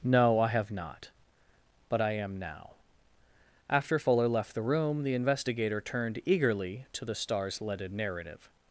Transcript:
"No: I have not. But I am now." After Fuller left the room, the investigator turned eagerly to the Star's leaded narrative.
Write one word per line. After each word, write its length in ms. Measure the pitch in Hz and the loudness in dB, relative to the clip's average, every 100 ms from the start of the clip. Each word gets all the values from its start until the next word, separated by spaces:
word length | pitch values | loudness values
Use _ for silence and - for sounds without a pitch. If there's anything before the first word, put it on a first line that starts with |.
"No: 360 | 127 127 120 113 | 4 6 6 6
I 80 | 113 | 4
have 240 | 117 101 | 2 -2
not. 380 | 98 82 - - _ _ _ _ _ _ _ _ | -6 -8 -10 -20 _ _ _ _ _ _ _ _
But 140 | 113 | 0
I 120 | 107 | 2
am 260 | 107 101 95 | 0 -4 -6
now." 320 | 85 76 - - _ _ _ _ _ _ _ _ - | -8 -10 -16 -20 _ _ _ _ _ _ _ _ 0
After 300 | 143 - 156 | 0 2 0
Fuller 320 | - 120 120 | 4 4 4
left 260 | 117 104 | 0 -2
the 80 | - | -4
room, 400 | 113 156 156 151 | 0 0 0 -2
the 120 | 139 | -2
investigator 680 | 127 127 139 - 117 110 107 | 0 0 0 -2 -2 0 -2
turned 420 | - 123 117 107 | -4 -4 -4 -4
eagerly 640 | - 185 131 104 92 113 131 | 0 4 4 2 -4 -8 -12
to 120 | - | -10
the 120 | 113 107 | -6 -6
Star's 440 | - 104 98 - | -2 -2 -2 -4
leaded 320 | 107 98 92 | -6 -6 -6
narrative. 560 | 101 104 87 80 76 - _ _ | -4 -4 -6 -10 -14 -20 _ _